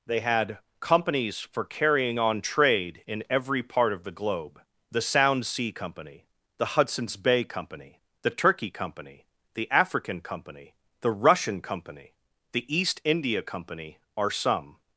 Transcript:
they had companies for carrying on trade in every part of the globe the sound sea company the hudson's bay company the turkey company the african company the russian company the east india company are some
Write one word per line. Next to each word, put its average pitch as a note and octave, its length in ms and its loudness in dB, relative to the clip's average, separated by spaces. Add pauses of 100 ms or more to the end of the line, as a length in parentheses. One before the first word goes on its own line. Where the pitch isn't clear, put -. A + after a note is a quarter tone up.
they A#2 140 0
had A2 380 0 (220)
companies C#3+ 680 0
for - 160 -6
carrying C3 560 0
on A2 220 2
trade G2+ 680 2
in G#2+ 240 -6
every C3 320 0
part A#2+ 280 2
of F2 120 -6
the F#2+ 80 -8
globe F2+ 500 -6 (300)
the A#2 100 0
sound C3+ 460 2
sea A#2 240 -4
company D#2 560 -12 (320)
the - 180 0
hudson's C3 380 0
bay B2 280 4
company D2+ 560 -10 (220)
the - 80 2
turkey F3 400 2
company D#2+ 560 -10 (300)
the A2+ 160 -6
african B2+ 500 0
company D2+ 540 -12 (260)
the A#2+ 80 2
russian A2 520 2
company D#2 520 -12 (380)
the A#2+ 200 -6
east F3 320 -2
india C#3 380 0
company E2 560 -10 (180)
are G#2 140 0
some F2 480 -2 (180)